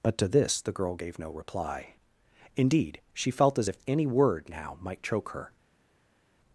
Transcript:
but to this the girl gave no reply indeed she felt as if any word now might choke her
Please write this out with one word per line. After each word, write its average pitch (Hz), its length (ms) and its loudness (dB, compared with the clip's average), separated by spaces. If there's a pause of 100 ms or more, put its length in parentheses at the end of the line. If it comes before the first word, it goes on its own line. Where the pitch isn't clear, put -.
but 113 140 2
to 101 100 2
this 127 340 4
the 107 100 -4
girl 90 240 -4
gave 85 240 -10
no 80 100 -8
reply 78 640 -8 (600)
indeed 131 460 2 (120)
she - 160 -2
felt 135 300 4
as 104 100 0
if 95 180 -4
any 147 200 0
word 120 420 2
now 80 320 -10
might 92 240 -8
choke - 260 -2
her - 220 -10 (1040)